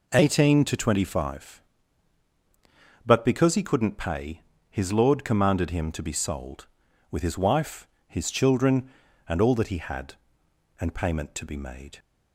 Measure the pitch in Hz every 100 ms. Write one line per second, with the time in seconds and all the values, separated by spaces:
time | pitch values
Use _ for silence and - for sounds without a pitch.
0 | _ 127 147 - 147 147 139 117 - 101
1 | 92 92 71 69 - - _ _ _ _
2 | _ _ _ _ _ _ _ _ - _
3 | 110 117 123 117 170 208 - 135 107 -
4 | 95 73 71 80 _ _ _ - 90 107
5 | 123 139 - 107 98 95 82 85 78 -
6 | 82 76 - 69 64 73 - _ _ _
7 | _ 85 85 92 95 143 156 - - _
8 | _ 92 - - 131 127 135 131 127 _
9 | _ _ - 82 113 117 104 90 - 67
10 | 67 - _ _ _ _ _ _ 85 -
11 | 92 78 73 - 78 73 65 64 69 -
12 | _ _ _